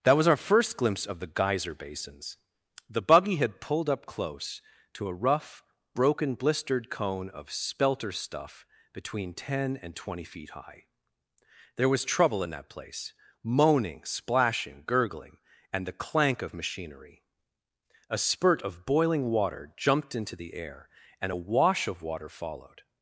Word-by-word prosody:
That 130 +2 +8
was 155 +2 +4
our 165 -3 +8
first 220 - +4
glimpse 110 -6 0
of 100 -4 -8
the 90 - -7
geyser 95 +2 0
basins. 70 0 -10 0.5
The - - -2
buggy 180 +5 +8
had 115 - -1
pulled 150 +1 -1
up 140 -3 -1
close - - -6 0.3
to 100 - -6
a 90 - -4
rough, 135 +11 0 0.3
broken, 140 +2 +2
blistered 135 -2 0
cone 95 -2 -4
of 95 - -14
spelter 135 -6 0
stuff 90 - -8 0.3
between 95 -5 -7
ten 135 +2 -3
and 85 -5 -13
twenty 85 -1 -8
feet 75 -1 -14
high. - - -16 0.9
There 130 +2 +3
was 135 -1 +2
trouble 135 - +3
in 85 - -4
that 70 -3 -11
place - - -10 0.3
moaning, 135 +1 +3
splashing, 115 - 0
gurgling, 125 -2 -1 0.3
and 95 -1 -3
the 90 - -6
clank 145 -5 +1
of - - -6
machinery. 85 -4 -8 0.9
A - - -1
spurt - - +4
of 90 +1 -8
boiling 150 -3 +2
water 95 -9 -1
jumped 140 0 +2
into 110 -4 -5
the 85 0 -12
air, 80 -5 -11 0.3
and 95 -1 -2
a 90 -1 -5
wash 175 - +4
of 90 -3 -6
water 80 -1 -6
followed. - - -11
115 Hz, 155 wpm, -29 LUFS, 90-140 Hz, 0.9 s, That